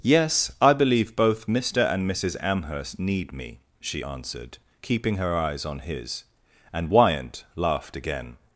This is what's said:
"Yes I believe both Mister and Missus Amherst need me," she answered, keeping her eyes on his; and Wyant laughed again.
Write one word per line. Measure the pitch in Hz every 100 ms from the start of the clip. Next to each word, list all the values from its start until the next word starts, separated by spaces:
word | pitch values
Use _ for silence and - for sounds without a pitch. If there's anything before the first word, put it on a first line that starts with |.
"Yes | 113 156 160 - - -
I | 135
believe | 139 135 120 104
both | - 110 107 -
Mister | 117 - 123
and | 104 95 95
Missus | 92 95 -
Amherst | 90 98 76 73 69 -
need | 95 95 87
me," | 67 60 57 _ _
she | - 76
answered, | 65 65 62 62 60 - _ _
keeping | - 117 113
her | 95 92
eyes | 85 78 73
on | 78 71
his; | 73 69 58 - _ _ _ _ _
and | 85 82
Wyant | 107 110 73 65 - -
laughed | 80 85 73 - 71
again. | 76 71 62 60 _